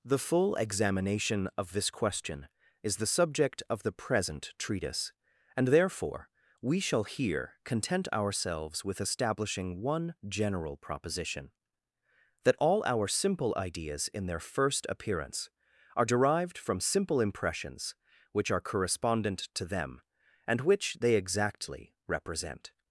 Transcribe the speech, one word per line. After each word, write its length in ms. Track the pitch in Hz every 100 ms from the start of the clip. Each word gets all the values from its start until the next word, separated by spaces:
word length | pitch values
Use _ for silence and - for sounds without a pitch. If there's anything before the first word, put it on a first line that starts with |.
The 160 | 120 135
full 360 | - 170 196
examination 920 | - 107 98 104 95 95 104 - 107 95 -
of 140 | 92
this 180 | 98 -
question 560 | - 107 - - 76 69 _ _ _
is 160 | 107 -
the 140 | 110
subject 500 | - 170 143 139 - -
of 140 | 113
the 80 | 110
present 640 | - - 120 87 73 - -
treatise; 560 | - 98 76 - - _ _ _ _
and 120 | - 127
therefore 640 | 151 185 - 78 - - _ _ _
we 200 | 120 180
shall 240 | - 127
here 560 | 101 - 120 73 64 _
content 420 | - 117 - 185 185
ourselves 720 | 107 101 101 95 80 78 -
with 160 | 98 95
establishing 800 | 98 - 120 104 107 - 92 87
one 360 | 120 160 170 160 101
general 480 | 98 104 92 78
proposition, 760 | 71 - 73 85 90 80 - 67 _ _ _ _ _ _ _ _ _
THAT 100 | 123 -
ALL 260 | 151 208
OUR 220 | - 120 101
SIMPLE 460 | - 196 190 120
IDEAS 520 | - 92 85 78 73 -
IN 180 | 110
THEIR 140 | 90 82
FIRST 480 | - - 139 139 -
APPEARANCE 600 | 95 - 87 69 - - _ _ _ _
ARE 100 | -
DERIVED 520 | 113 123 135 165 180 -
FROM 220 | - 92
SIMPLE 420 | - 196 196 143
IMPRESSIONS, 720 | 107 - 87 - 76 64 - - _ _ _
WHICH 180 | 104 104
ARE 120 | 92
CORRESPONDENT 880 | - 101 92 - 120 113 104 92 -
TO 120 | -
THEM, 360 | 87 95 71 64 _ _ _ _ -
AND 140 | 120
WHICH 360 | 147 196 - -
THEY 140 | 120
EXACTLY 800 | 110 92 98 104 - - 69 - _ -
REPRESENT. 680 | 80 - 80 85 62 - _ _